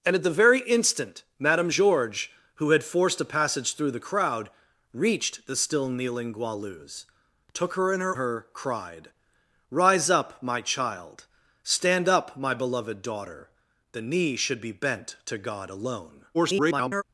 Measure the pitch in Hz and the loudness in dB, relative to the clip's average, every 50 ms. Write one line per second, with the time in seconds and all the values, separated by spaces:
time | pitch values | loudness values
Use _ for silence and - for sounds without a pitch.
0 | _ 180 180 185 156 180 156 170 220 240 254 262 247 220 233 233 220 - - - | _ 2 0 2 2 0 4 6 6 8 6 6 4 2 2 2 2 2 0 -2
1 | 127 98 - - _ _ _ _ 135 151 165 165 175 175 147 - 196 202 180 143 | -6 -8 -10 -20 _ _ _ _ 2 2 4 4 2 0 2 4 6 6 6 4
2 | 120 113 101 - - - - _ _ _ _ - 156 147 156 151 156 - - 175 | 2 -2 -4 -8 -10 -10 -14 _ _ _ _ -4 2 4 4 4 4 0 2 2
3 | 185 180 - - 151 - - 151 151 143 - 143 120 - - - 151 143 117 120 | 2 2 2 -2 -4 -2 0 0 0 0 0 -2 -4 -4 -4 -2 -2 -2 -2 -4
4 | - - 190 208 185 156 123 113 104 - _ _ _ _ _ _ _ _ - 117 | -8 -4 -2 0 0 0 -2 -4 -6 -10 _ _ _ _ _ _ _ _ -4 0
5 | 170 226 214 147 - - - - _ - 135 - - - 156 143 135 131 127 123 | 2 2 2 2 -2 -6 -8 -8 _ -6 -4 -4 -2 0 0 0 0 0 -2 -2
6 | 127 123 120 120 117 117 107 107 117 113 110 101 104 101 92 78 73 71 - - | -2 -4 -4 -4 -6 -6 -6 -6 -6 -4 -4 -6 -8 -10 -10 -12 -16 -16 -16 -16
7 | - _ _ _ _ _ _ _ _ _ _ - 180 175 - 190 185 185 190 185 | -16 _ _ _ _ _ _ _ _ _ _ -4 -4 -2 0 0 0 0 0 0
8 | 185 185 185 127 131 120 117 113 101 _ _ - - 135 123 110 92 87 85 82 | 0 -2 -2 -2 -2 -2 -4 -6 -8 _ _ -8 -4 -4 -4 -4 -6 -10 -14 -16
9 | 80 - _ _ _ _ _ _ _ _ _ _ _ _ 127 156 180 185 190 175 | -20 -20 _ _ _ _ _ _ _ _ _ _ _ _ 0 4 6 6 6 4
10 | 147 170 180 156 131 - - - - 123 123 120 107 - - 139 127 117 104 90 | 4 4 4 4 2 -2 -10 -8 -4 -4 -2 -2 -2 -4 -2 -2 -2 -4 -4 -6
11 | 87 80 - - - _ _ _ _ _ _ _ _ - - - - 180 180 180 | -12 -16 -20 -20 -20 _ _ _ _ _ _ _ _ -4 -2 2 2 2 2 4
12 | 175 180 190 165 - - - 135 135 131 127 120 131 123 123 123 110 110 107 98 | 4 4 4 4 2 -2 -10 -6 -4 -2 -2 -2 -2 -2 -2 -4 -4 -6 -8 -8
13 | 95 120 110 104 101 92 80 73 - _ _ _ _ _ _ _ _ _ - 120 | -6 -6 -6 -6 -8 -10 -14 -16 -18 _ _ _ _ _ _ _ _ _ -12 -10
14 | 110 120 160 185 175 151 123 - - - 135 107 107 117 101 98 - 139 123 95 | -6 -2 0 0 0 0 0 -2 -2 -4 -4 -6 -6 -10 -8 -2 -2 -2 -2 -4
15 | 80 - - _ _ - 123 107 95 120 107 101 98 90 95 95 110 127 123 104 | -8 -16 -18 _ _ -8 -8 -8 -6 -8 -8 -8 -10 -12 -10 -8 -6 -6 -6 -6
16 | 85 78 - - - _ _ 165 170 - 180 196 151 165 151 139 123 131 185 202 | -10 -16 -20 -20 -20 _ _ 0 2 2 2 2 2 2 2 2 -2 -2 -2 -4
17 | 202 _ | -4 _